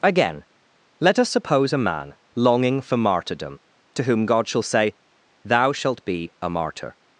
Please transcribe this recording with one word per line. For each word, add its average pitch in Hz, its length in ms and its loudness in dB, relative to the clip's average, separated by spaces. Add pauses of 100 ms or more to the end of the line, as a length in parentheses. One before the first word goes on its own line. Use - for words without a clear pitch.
Again: 139 420 0 (540)
let 180 200 4
us 247 100 2
suppose 139 440 0
a 147 40 -2
man 78 380 -4 (200)
longing 123 460 2
for 131 160 -2
martyrdom, 87 600 -2 (340)
to 135 100 -4
whom 113 240 0
God 113 220 2
shall 117 140 -2
say, 107 320 0 (500)
'Thou 120 280 2
shalt 131 320 -4
be 85 280 -6 (100)
a 87 80 -4
Martyr. 80 480 -6 (240)